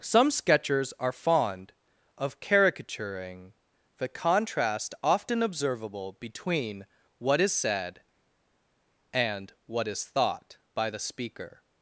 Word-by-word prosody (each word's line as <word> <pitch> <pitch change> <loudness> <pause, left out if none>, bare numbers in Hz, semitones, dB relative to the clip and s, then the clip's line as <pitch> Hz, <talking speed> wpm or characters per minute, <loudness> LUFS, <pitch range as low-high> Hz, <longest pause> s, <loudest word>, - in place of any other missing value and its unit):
Some 245 +6 +6
sketchers 140 - +3
are 130 0 0
fond 125 - +1 0.4
of 140 0 -5
caricaturing 100 - +1 0.5
the 130 - -2
contrast 170 - 0
often 230 +5 +2
observable 115 - -3
between 115 - -4 0.3
"what 140 +4 +3
is 195 +1 +4
said" 100 - -1 1.1
and 105 -6 0
"what 115 -1 -3
is 105 -2 -3
thought" - - -1 0.2
by 110 0 0
the 105 0 -8
speaker. 120 0 -8
125 Hz, 105 wpm, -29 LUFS, 105-165 Hz, 1.1 s, Some